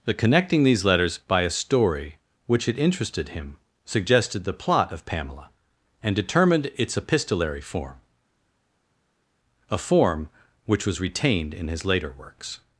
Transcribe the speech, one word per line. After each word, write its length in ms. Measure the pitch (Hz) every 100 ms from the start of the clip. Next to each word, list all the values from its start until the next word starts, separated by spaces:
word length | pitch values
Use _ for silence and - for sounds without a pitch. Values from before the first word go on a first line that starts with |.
The 100 | -
connecting 480 | 104 113 156 185 160
these 200 | 135 113
letters 360 | 98 90 87 - -
by 140 | 92
a 100 | 90
story 640 | - - 131 104 73 76 - _ _ -
which 180 | 120
had 140 | - 117
interested 500 | 160 180 113 - 76
him 280 | 85 71 71 _ _
suggested 600 | - 113 92 123 110 107
the 80 | 90
plot 380 | - - 160 92
of 140 | 92
"Pamela"; 460 | - 85 69 71 - _ _ _ _ _
and 140 | 107
determined 560 | 101 95 165 180 165 139 -
its 200 | 113 -
epistolary 640 | - 156 - 95 80 71
form, 360 | - 90 67 64 _ _ _ _ _ _ _ _ _ _ _ _ _ _ _ _ _
a 80 | 101
form 520 | - 175 107 78 78 _ _ _ -
which 200 | 104 104
was 140 | 87
retained 540 | 90 - 147 92 78
in 160 | 82 82
his 160 | 82 95
later 280 | 92 78 69
works. 420 | - _ - - _